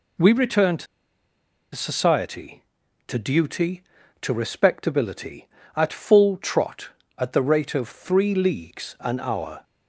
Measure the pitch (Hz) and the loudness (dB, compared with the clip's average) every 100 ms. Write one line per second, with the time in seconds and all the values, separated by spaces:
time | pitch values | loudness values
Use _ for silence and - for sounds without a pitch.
0 | _ - 175 233 247 - 190 170 - _ | _ 4 4 4 2 2 2 0 -8 _
1 | _ _ _ _ _ _ _ 139 - - | _ _ _ _ _ _ _ -12 -8 0
2 | 175 143 90 - 71 - _ _ _ _ | 2 2 -2 -10 -16 -20 _ _ _ _
3 | - 123 104 147 151 - 170 180 _ _ | -8 -6 0 0 0 -4 -6 -6 _ _
4 | _ _ - 113 113 - 190 - - 139 | _ _ -6 -4 -6 2 2 2 -2 0
5 | 110 90 82 71 _ _ - - 160 - | -2 -6 -12 -14 _ _ -10 -4 -4 -4
6 | - 208 202 185 - 160 - - - _ | 6 6 6 0 -2 0 -2 -8 -20 _
7 | _ - 127 147 131 156 147 143 117 - | _ -8 -2 0 2 0 0 -6 -6 -12
8 | - 185 208 185 185 110 82 - - - | 0 0 2 0 0 -2 -12 -16 -16 -8
9 | 120 127 127 101 78 76 _ _ | -6 -4 -4 -6 -6 -12 _ _